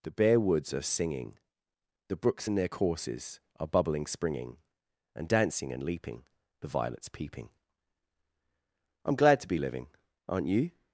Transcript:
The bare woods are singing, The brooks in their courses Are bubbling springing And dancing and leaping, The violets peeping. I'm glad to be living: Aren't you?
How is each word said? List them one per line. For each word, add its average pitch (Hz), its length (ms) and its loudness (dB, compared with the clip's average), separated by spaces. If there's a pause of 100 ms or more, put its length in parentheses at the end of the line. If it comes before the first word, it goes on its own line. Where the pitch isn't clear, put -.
The 80 80 -8
bare 110 280 6
woods 87 340 2
are 67 80 -2
singing, 67 560 -4 (680)
The 95 80 -4
brooks - 340 -2
in 107 80 0
their 92 140 0
courses 80 720 -4 (200)
Are 78 80 -4
bubbling 78 380 2
springing 64 520 -6 (580)
And 82 120 -8
dancing 87 460 0
and 62 80 -8
leaping, 69 420 -6 (380)
The - 60 -10
violets 60 420 -4
peeping. 64 400 -10 (1500)
I'm - 120 0
glad 143 240 8
to - 80 -14
be 92 100 0
living: 65 320 -4 (420)
Aren't 87 200 -2
you? 127 240 0 (200)